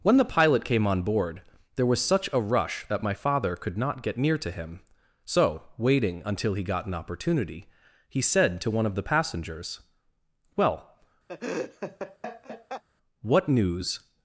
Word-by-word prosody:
When 215 +7 +6
the 265 - +7
pilot 160 -7 +4
came 115 -5 +2
on 95 -2 +1
board, 90 -3 -1 0.3
there 125 - +2
was 125 -1 +3
such 195 +1 +3
a 125 - +3
rush 115 +3 -1
that 105 0 -3
my 105 -2 0
father 140 -4 -1
could 90 - -7
not 130 +1 -2
get - - -4
near 155 +5 +2
to 85 - -6
him, 85 +1 -11 0.4
so - - +2
waiting 110 -8 +2
until 105 +1 -1
he 100 +1 -3
got 90 +1 -3
an 95 - -5
opportunity, 90 - -3 0.4
he 135 - -2
said 120 - +3
to 115 - -1
one 110 0 +1
of 100 -3 -2
the 100 - -3
passengers," 85 - -2 0.8
Well, - - 0 2.2
what 185 -2 +3
news 90 - 0
110 Hz, 155 wpm, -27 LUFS, 90-140 Hz, 2.2 s, the